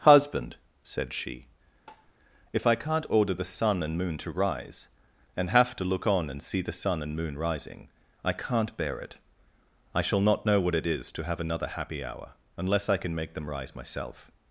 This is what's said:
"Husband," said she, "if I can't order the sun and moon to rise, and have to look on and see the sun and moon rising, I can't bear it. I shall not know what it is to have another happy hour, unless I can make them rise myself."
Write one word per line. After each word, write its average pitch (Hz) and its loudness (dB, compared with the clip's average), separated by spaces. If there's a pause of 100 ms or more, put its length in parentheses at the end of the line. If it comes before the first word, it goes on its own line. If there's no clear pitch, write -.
"Husband," 139 8 (260)
said - -6
she, - -10 (1040)
"if - 0
I 117 6
can't 156 -2
order 101 4
the 90 -4
sun 101 0
and 80 -2
moon 87 -2
to 82 -6
rise, 82 -4 (480)
and 90 -2
have 123 4
to 92 -4
look 92 0
on 87 2
and 71 -8
see 92 -2
the 87 -4
sun 85 -2
and 76 -4
moon 78 -4
rising, 80 -4 (320)
I 92 0
can't 110 -2
bear 71 -4
it. - -14 (760)
I 90 2
shall 98 2
not 104 2
know 104 4
what 87 2
it 78 0
is 76 -2
to 78 -8
have 85 -4
another 82 -2
happy 76 -8
hour, 60 -12 (220)
unless 95 0
I 98 4
can 85 -4
make 80 -6
them 76 -8
rise 69 -6
myself." - -6 (220)